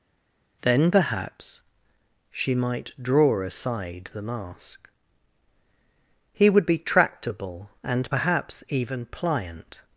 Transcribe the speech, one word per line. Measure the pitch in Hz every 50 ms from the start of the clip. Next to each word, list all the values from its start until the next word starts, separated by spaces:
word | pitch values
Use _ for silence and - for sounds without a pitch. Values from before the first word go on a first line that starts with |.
| _ _ _ _ _ _ _ _ _ _ _ _
Then, | - 123 120 127 156 175
perhaps, | 180 196 156 - 113 95 95 - _ - - - - - _ _ _ _ _ _ _ _ _ _ _ _ _ _
she | - - - 139 127
might | 123 123 123 123 117 117 - - -
draw | 123 127 131 147 156 139 113 98
aside | 95 95 - - - 127 117 107 92 87 87 90 92 -
the | - 107
mask. | 101 110 120 113 98 90 90 - - - - - - _ _ _ _ _ _ _ _ _ _ _ _ _ _ _ _ _ _ _ _ _ _ _ _ _ _ _ _ _ _
He | - 202 208
would | 190 202 165
be | 160 170
tractable | 156 _ - - 190 165 - - - - 123 101 - 98 92 87 87 98 - _ _ -
and | 131 123 123 127
perhaps | - 143 123 117 175 175 143 - - - - - -
even | 147 131 123 113 131 123 120
pliant. | _ - - - 170 156 123 92 87 82 82 - _ - - _ _ _